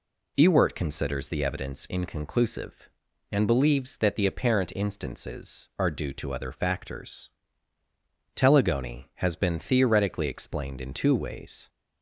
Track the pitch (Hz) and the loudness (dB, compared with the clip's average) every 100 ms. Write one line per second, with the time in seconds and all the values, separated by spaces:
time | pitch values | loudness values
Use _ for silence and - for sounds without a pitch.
0 | _ _ _ - 175 156 92 - 82 - | _ _ _ 4 6 8 4 2 -4 -2
1 | 73 69 - 76 69 69 67 67 - 90 | -2 -2 -2 -2 -2 -4 -6 -4 -4 -4
2 | 87 76 76 120 120 - 50 _ - _ | -4 -6 -2 0 0 -2 -8 _ -20 _
3 | _ _ _ 101 104 120 151 139 127 - | _ _ _ 0 2 4 4 2 -2 0
4 | 107 - 95 - 123 107 90 - 104 - | 0 2 0 0 2 2 0 -2 -2 -2
5 | 71 58 - - - - - - 92 76 | -6 -6 -8 -8 -8 -8 -10 -2 -2 -2
6 | 73 - 73 65 65 - 90 92 - 60 | -6 -4 -6 -4 -6 -4 -4 -4 -8 -12
7 | - - - _ _ _ _ _ _ _ | -10 -12 -14 _ _ _ _ _ _ _
8 | _ _ _ - 131 147 95 71 62 60 | _ _ _ 2 6 6 4 0 -4 -10
9 | - - 90 87 90 82 - 127 127 110 | -16 -4 -2 0 -2 -2 0 2 4 4
10 | 101 - 73 65 - 76 69 65 65 67 | 2 0 -4 -2 -4 -4 -4 -6 -6 0
11 | 143 120 65 60 - - - _ _ _ | 2 2 0 -8 -6 -6 -6 _ _ _